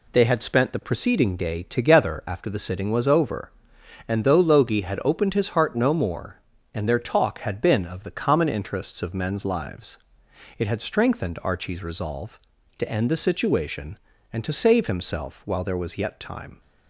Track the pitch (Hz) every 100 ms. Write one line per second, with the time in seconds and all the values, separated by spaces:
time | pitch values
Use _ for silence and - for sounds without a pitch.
0 | _ 123 117 123 - 131 127 110 - 120
1 | 247 240 110 90 85 85 - - 120 160
2 | 82 78 - 87 110 98 - 95 101 113
3 | 127 160 139 - - _ _ - - -
4 | - 113 117 160 170 147 123 104 87 98
5 | - 170 196 202 190 165 160 120 127 165
6 | 107 90 104 - _ _ _ 113 104 120
7 | - - 117 - 113 101 170 120 85 92
8 | - - - 156 160 110 95 92 - -
9 | 87 92 92 98 95 87 71 - - -
10 | _ _ _ - - - 107 113 - -
11 | 247 233 87 80 - 90 - 87 85 82
12 | 85 69 98 - _ _ _ - - 110
13 | 117 160 - 180 226 113 73 - 76 -
14 | _ _ _ 117 113 147 - 240 - 90
15 | - 80 73 - - 90 92 92 87 -
16 | 101 _ - - - - _ _